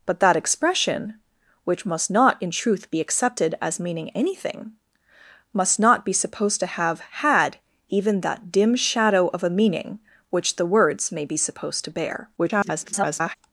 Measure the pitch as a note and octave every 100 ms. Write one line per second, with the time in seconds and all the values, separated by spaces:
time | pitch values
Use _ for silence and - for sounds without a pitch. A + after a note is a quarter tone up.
0 | - F3+ F#3+ D#3+ - - D#4+ F#4+ - -
1 | G#3 A3 _ _ _ _ - F3 F#3 E3
2 | - G3+ C4 - F3+ E3+ A#3+ G3 - D#3+
3 | D#3 - B3 B3 E3 - - - F3 E3
4 | - - D#4+ F#4 - - A3 A3 _ _
5 | _ _ - - _ F#3+ F#3 - A3 G#3
6 | - F#3+ - - G#3 - F3+ - E3 E3
7 | - - D4 A3 D3 - _ _ _ G3
8 | G3+ G3 E3 - F3 F#3+ G#3+ B3 - A#3+
9 | A3 F#3+ F3+ F3 F3 F3+ A3 E3 - G#3
10 | _ _ _ F3+ - - E3+ G#3+ D#3+ D3
11 | - E3 D3 D3+ - - D3+ - - E3
12 | D#3 - - - E3+ G#3 G3 D#3 - -
13 | D#3 D3+ E3 - _